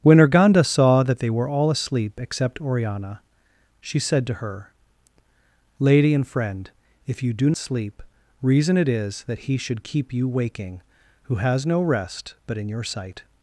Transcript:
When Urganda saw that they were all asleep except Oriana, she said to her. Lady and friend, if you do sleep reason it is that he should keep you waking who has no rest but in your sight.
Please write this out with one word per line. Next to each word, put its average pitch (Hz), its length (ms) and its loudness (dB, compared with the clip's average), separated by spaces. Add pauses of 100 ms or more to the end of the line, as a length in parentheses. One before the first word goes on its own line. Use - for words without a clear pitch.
When 156 140 10
Urganda 175 480 6
saw 131 380 4
that 127 160 -2
they 120 100 -4
were 117 180 -2
all 147 220 -2
asleep 117 500 -4
except 123 400 -6
Oriana, 107 640 -6 (580)
she - 200 -6
said 135 280 -2
to 123 80 -4
her. 98 360 -12 (1040)
Lady 147 380 4
and 139 120 0
friend, 98 440 -6 (340)
if - 160 -6
you 123 120 -2
do 131 220 2
sleep 113 460 -8 (380)
reason 147 380 4
it 170 100 2
is 107 380 -4
that 113 140 -6
he 135 180 -4
should 113 260 -6
keep - 280 -6
you 127 140 -2
waking 113 540 -6 (440)
who 123 120 -2
has 127 300 0
no 170 140 0
rest 127 540 -4 (120)
but 117 100 -6
in 104 100 -6
your 110 180 -8
sight. 95 400 -12 (180)